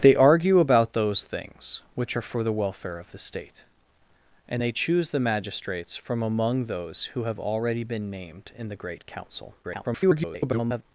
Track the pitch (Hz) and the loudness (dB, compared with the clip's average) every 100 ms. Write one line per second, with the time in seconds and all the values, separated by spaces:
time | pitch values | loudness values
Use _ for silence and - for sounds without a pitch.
0 | 139 127 135 170 180 185 143 120 113 117 | 8 8 8 6 6 4 6 6 4 0
1 | 107 98 - 90 87 - - - _ - | 0 0 -4 -8 -10 -12 -8 -8 _ -6
2 | 123 120 - 120 113 107 101 92 90 85 | -4 -6 -4 -4 -2 0 -2 -4 -10 -10
3 | 87 - - 92 82 - - _ _ _ | -12 -6 -4 -4 -12 -20 -20 _ _ _
4 | _ _ _ _ - 123 120 - - 175 | _ _ _ _ -6 -2 -2 -2 0 0
5 | 165 143 123 107 98 - - 90 87 - | 2 0 0 0 -2 -8 -6 -6 -6 -8
6 | - 117 113 110 113 127 117 92 87 - | -4 -2 0 0 0 0 -2 -6 -6 -6
7 | - 131 113 104 98 110 117 117 117 113 | -6 -4 -4 -4 -4 -2 -2 -2 -4 -6
8 | 104 95 87 90 - 110 110 101 90 85 | -6 -8 -12 -16 -18 -12 -10 -8 -10 -10
9 | - - - - - - - - - 117 | -12 -14 -10 -12 -12 -12 -10 -6 -4 2
10 | 190 160 156 87 127 117 117 120 _ | 4 4 0 -4 -2 0 0 -4 _